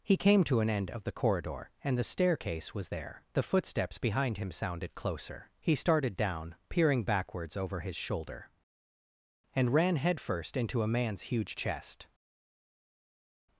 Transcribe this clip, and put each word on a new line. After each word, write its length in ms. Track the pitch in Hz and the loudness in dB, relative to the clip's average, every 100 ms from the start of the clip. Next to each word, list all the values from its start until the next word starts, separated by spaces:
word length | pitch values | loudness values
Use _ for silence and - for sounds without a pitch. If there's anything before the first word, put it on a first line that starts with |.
He 140 | - 190 | 4 4
came 260 | 196 208 | 8 6
to 140 | 165 120 | 6 4
an 100 | 110 | 4
end 220 | 104 95 | 0 -2
of 120 | - | -4
the 80 | - | -6
corridor, 600 | - 120 92 82 67 - _ | 0 2 2 -2 -8 -10 _
and 140 | 139 123 | -2 0
the 60 | |
staircase 720 | 120 - 180 160 101 80 - | 0 2 2 2 -2 -4 -4
was 140 | 104 92 | -6 -4
there. 360 | 85 73 - _ | -6 -8 -14 _
The 100 | - | -4
footsteps 560 | - 185 - - 92 - | 2 0 2 -2 -2 -2
behind 380 | 117 110 135 98 | 0 0 0 -2
him 140 | 98 | -4
sounded 440 | - 98 85 87 | -4 -4 -4 -6
closer. 560 | - 101 80 - - - _ | -4 -4 -4 -6 -10 -14 _
He 140 | - | 0
started 420 | 151 - 160 135 95 | 0 4 2 2 0
down, 380 | 104 82 82 - _ | -2 -2 -6 -10 _
peering 360 | - 156 131 | 2 4 4
backwards 500 | 104 101 90 90 85 | 2 0 0 -6 -6
over 260 | 98 95 92 | -4 -2 -2
his 140 | 87 | -4
shoulder. 560 | 87 - 92 78 64 - _ _ _ _ _ _ _ _ _ _ | -4 -2 -2 -4 -10 -14 _ _ _ _ _ _ _ _ _ _
And 180 | - 123 | 0 2
ran 240 | 143 180 160 | 4 4 2
headfirst 600 | 160 175 - 87 - 131 | 2 0 -2 -4 -2 -2
into 260 | 113 123 | 0 0
a 40 | 107 | 2
man's 360 | 120 117 101 | 2 0 -4
huge 320 | - 117 104 | -2 -2 -2
chest. 540 | - 107 78 - - - _ _ _ _ _ _ _ _ _ _ _ _ _ _ | -4 -4 -4 -6 -10 -14 _ _ _ _ _ _ _ _ _ _ _ _ _ _